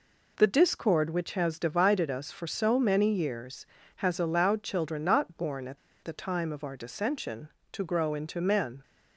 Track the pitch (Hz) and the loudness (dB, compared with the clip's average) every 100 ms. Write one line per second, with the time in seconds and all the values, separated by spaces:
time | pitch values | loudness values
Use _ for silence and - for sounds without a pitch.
0 | _ _ _ - 214 262 359 - 226 165 | _ _ _ 2 4 6 4 4 2 2
1 | 156 170 175 196 170 160 160 165 190 196 | 2 -2 -4 0 0 0 0 4 4 4
2 | 151 131 143 - 170 - 220 254 233 196 | 0 -2 -6 -10 -8 -2 2 2 4 4
3 | 208 202 151 117 123 - - - - - | 2 2 -2 -4 -10 -16 -20 -20 -20 -2
4 | 185 175 165 170 180 214 - 190 156 151 | -2 0 0 2 2 0 -2 -4 -2 -2
5 | 160 233 - - 170 139 127 139 _ _ | 2 2 0 -6 -6 -4 -8 -12 _ _
6 | - 156 - 180 165 147 139 135 120 - | -12 -8 -4 -2 -2 -4 -6 -8 -12 -4
7 | 214 302 - 113 147 _ _ - 175 175 | -4 -2 -6 -8 -12 _ _ -8 -2 0
8 | 156 151 156 175 185 208 131 131 - _ | 0 -2 -4 -2 0 0 0 -8 -18 _
9 | _ | _